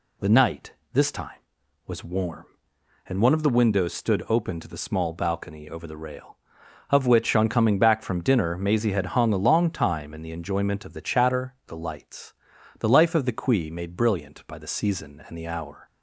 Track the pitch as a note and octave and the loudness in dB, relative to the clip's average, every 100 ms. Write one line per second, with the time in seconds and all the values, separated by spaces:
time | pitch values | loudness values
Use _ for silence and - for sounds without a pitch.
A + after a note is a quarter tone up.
0 | _ _ G2+ A#2+ A2+ D2+ - _ _ B2+ | _ _ 4 6 4 0 -14 _ _ 0
1 | C#3+ - D2+ - _ _ _ _ - F2 | 0 -4 -10 -14 _ _ _ _ -12 -10
2 | F2 F#2 F2 D#2+ - _ _ _ _ _ | -4 -4 -4 -6 -18 _ _ _ _ _
3 | - F#2+ A#2 D#3 D3+ A#2+ A#2+ G2+ F2 - | -8 2 2 4 2 4 4 4 0 -2
4 | - G2 - A2+ - E2+ - E2 - F#2+ | 0 0 2 0 0 -8 -8 -12 -4 -2
5 | F2 E2 E2+ E2+ - D#2 D#2 E2 E2 D#2 | -2 -2 -2 -2 -6 -12 -10 -10 -10 -10
6 | D#2 D2 - - _ _ - - _ C#3+ | -10 -12 -16 -20 _ _ -20 -20 _ 2
7 | C3 A#2 - A2+ A2 B2 A2+ G2+ A2+ A2 | 6 4 4 2 2 4 2 4 4 2
8 | - F2+ F2 C3 E2+ F2 G2 G#2+ A2 G2 | -2 -2 2 2 0 -2 0 0 0 -2
9 | F2 B2+ A#2 G2 G#2+ D#3+ E3+ - A#2+ D#2 | 0 0 2 2 2 2 0 0 -2 -2
10 | D2 D#2 D#2+ E2 F2 G2 G2+ G2+ - D#2+ | -6 -10 -10 -8 -4 -2 0 -4 -8 -10
11 | - B2 B2+ B2+ B2+ _ _ E2 E2 D#2 | -2 2 2 0 -6 _ _ -8 -8 -8
12 | _ - - _ _ _ - _ G#2+ C3+ | _ -20 -20 _ _ _ -20 _ 4 4
13 | E3 E3+ B2 - - G#2 D#2 E2+ F2 F2+ | 4 2 0 -2 0 2 0 -6 -8 0
14 | A#2+ F#2+ C#2+ - - D#2 D#2 - G#2 F#2 | 0 0 -6 -18 -14 -12 -8 -2 -2 -2
15 | D2 D2 - E2 E2 E2 D2 D2+ - _ | -8 -16 -12 -8 -6 -6 -8 -14 -20 _